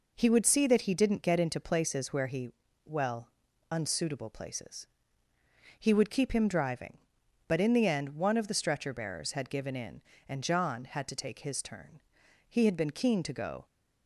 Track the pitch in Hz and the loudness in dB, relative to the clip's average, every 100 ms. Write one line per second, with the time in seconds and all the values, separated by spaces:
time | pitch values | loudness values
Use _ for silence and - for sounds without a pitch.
0 | _ - 240 233 - 285 285 240 - 175 | _ 0 4 6 6 4 6 4 4 2
1 | 208 196 - 170 165 147 - 170 160 139 | 2 2 2 2 2 -2 0 0 0 -4
2 | 131 143 131 131 120 _ _ _ - 156 | -2 -2 -2 -4 -8 _ _ _ -8 -2
3 | 131 117 120 _ _ _ _ 165 147 - | -2 -4 -10 _ _ _ _ -4 -2 -2
4 | 165 139 110 - 82 - - - - _ | -2 -4 -10 -10 -10 -10 -12 -16 -18 _
5 | _ _ _ _ _ _ - - 220 208 | _ _ _ _ _ _ -20 -2 4 4
6 | 208 - 262 233 214 180 131 123 - - | 4 2 2 2 2 2 0 -4 -10 -16
7 | _ _ _ _ _ 165 214 240 208 143 | _ _ _ _ _ 2 4 4 4 2
8 | 143 147 190 226 214 208 - 143 143 120 | -4 -2 0 2 0 -2 -2 -2 -4 -6
9 | 104 85 76 143 131 139 135 131 107 62 | -8 -6 -6 -6 -4 -4 -4 -8 -8 -14
10 | _ - - 135 127 175 175 120 135 147 | _ -20 -10 -6 -2 0 0 -4 -8 -8
11 | - 131 131 110 143 127 - 104 71 160 | -8 -8 -10 -10 -8 -8 -8 -16 -18 -20
12 | _ _ _ _ _ 240 220 165 151 - | _ _ _ _ _ 2 4 2 -4 0
13 | 254 208 147 127 92 65 - _ _ _ | 0 0 -2 -6 -6 -8 -14 _ _ _